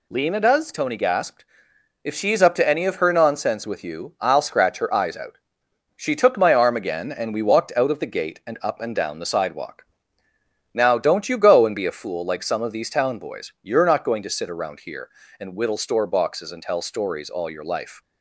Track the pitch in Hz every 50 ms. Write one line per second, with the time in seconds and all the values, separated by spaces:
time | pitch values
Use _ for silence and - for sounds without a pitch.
0 | _ _ 98 127 139 160 190 214 202 233 269 302 311 - - - 139 127 117 98
1 | 101 90 90 101 - - _ _ _ _ _ _ _ _ _ _ _ _ _ _
2 | _ 147 147 - - 202 220 196 185 170 180 - 151 143 147 160 180 190 185 -
3 | 180 175 175 170 160 147 143 143 - 135 110 104 - 107 98 - - 87 80 80
4 | 95 - _ _ - 120 131 147 147 - - 110 95 92 - - 117 - 107 104
5 | 95 85 78 - - - _ _ _ _ _ _ _ _ _ _ _ _ _ _
6 | - 156 147 147 - 254 254 202 190 170 143 123 120 123 120 117 92 87 78 80
7 | 92 135 147 - 117 110 107 107 107 104 139 160 - - - 120 123 143 151 143
8 | 160 120 - 92 80 80 - - _ 117 113 - - 104 - - 113 117 110 98
9 | 82 76 76 80 85 - - 104 95 92 78 76 62 - - _ _ _ _ _
10 | _ _ _ _ _ _ _ _ _ _ _ _ _ _ _ 113 123 123 120 117
11 | - 143 175 208 202 - 254 226 196 208 185 127 113 110 104 98 95 85 - -
12 | - 107 90 85 87 90 90 90 - - 120 107 117 117 107 110 110 - - 151
13 | 135 131 123 98 85 73 - 50 - - _ _ _ 92 113 156 175 175 156 139
14 | - 131 113 107 95 95 - - 110 87 85 82 80 78 73 - - 87 73 65
15 | 62 _ _ _ - _ - _ 98 95 90 95 117 110 107 101 - - 113 110
16 | 107 92 98 95 85 78 - - 85 80 85 85 - - 92 87 - - - 117
17 | 104 95 82 76 73 - - - 85 80 80 76 76 82 87 76 - - - -
18 | _ _ _ _